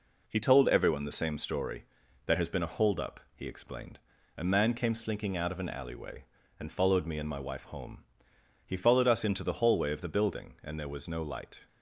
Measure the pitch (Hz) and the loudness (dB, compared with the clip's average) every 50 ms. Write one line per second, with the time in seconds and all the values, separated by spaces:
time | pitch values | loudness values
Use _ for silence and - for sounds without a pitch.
0 | _ _ _ _ _ _ - 110 - 131 131 139 131 - - 95 90 87 76 71 | _ _ _ _ _ _ -2 0 6 8 8 8 8 8 6 6 6 4 2 2
1 | 71 73 - - 82 80 76 76 - - 80 71 67 62 60 57 - _ _ _ | -4 -4 -4 -2 -2 -2 -2 -4 -4 -2 -2 -2 -2 -4 -6 -8 -12 _ _ _
2 | _ _ _ _ _ - 82 85 87 - - 92 85 82 - - 110 104 98 80 | _ _ _ _ _ 0 0 0 0 -2 0 -2 -2 -4 0 2 2 2 2 0
3 | 67 - - - - _ _ - 69 65 - - - - - 58 57 - - - | -4 -6 -8 -14 -20 _ _ -10 -10 -10 -8 -10 -12 -10 -10 -10 -10 -12 -16 -20
4 | _ _ _ _ _ _ _ - 80 92 98 101 107 117 117 - 120 113 110 113 | _ _ _ _ _ _ _ -4 0 2 2 4 2 2 0 0 -2 -2 -2 -2
5 | - 110 107 104 107 98 92 87 85 87 92 85 92 - - 67 65 62 62 60 | -4 -4 -4 -2 -4 -4 -2 -2 -2 -2 -2 -4 -6 -6 -6 -6 -8 -8 -10 -10
6 | 52 50 50 60 - _ _ _ _ _ _ _ 82 78 - - 92 95 95 92 | -12 -12 -12 -14 -16 _ _ _ _ _ _ _ -12 -8 0 2 4 4 4 4
7 | 78 82 78 76 76 76 73 71 67 67 67 67 - - - 71 64 57 55 55 | 2 0 -4 -4 -4 -4 -4 -6 -6 -6 -8 -8 -10 -10 -10 -10 -10 -10 -12 -16
8 | - _ _ _ _ _ _ _ _ _ _ _ _ _ 92 90 - 120 123 127 | -20 _ _ _ _ _ _ _ _ _ _ _ _ _ -8 2 4 4 4 6
9 | 123 123 117 - - 104 95 - 85 87 85 - 117 120 110 87 78 71 76 73 | 4 4 2 2 0 -2 -2 0 -2 -4 -2 2 2 2 4 4 2 0 -2 -4
10 | 90 82 - 101 107 101 - 57 50 50 - - - 76 76 78 73 71 71 69 | -6 -2 0 0 0 0 -2 -4 -12 -14 -20 -14 -10 -8 -8 -6 -6 -6 -6 -8
11 | - - 82 82 80 73 65 57 - - - - - _ _ _ | -6 -4 -4 -4 -4 -4 -6 -8 -10 -12 -18 -20 -20 _ _ _